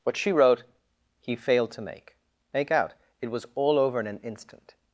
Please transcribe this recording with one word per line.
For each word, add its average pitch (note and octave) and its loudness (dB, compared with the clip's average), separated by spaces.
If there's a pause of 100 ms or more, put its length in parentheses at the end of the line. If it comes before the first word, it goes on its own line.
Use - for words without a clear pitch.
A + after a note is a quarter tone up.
What - -4
she G#3 -2
wrote C3 4 (560)
he A#2+ -8
failed A#2+ 0
to A2+ -14
make - -14 (380)
make C#3+ -2
out. C#3+ 0 (260)
It A#2+ -6
was A#2 -6
all C#3+ 0
over C3 0
in G#2+ -6
an G2+ -10
instant. - -16 (200)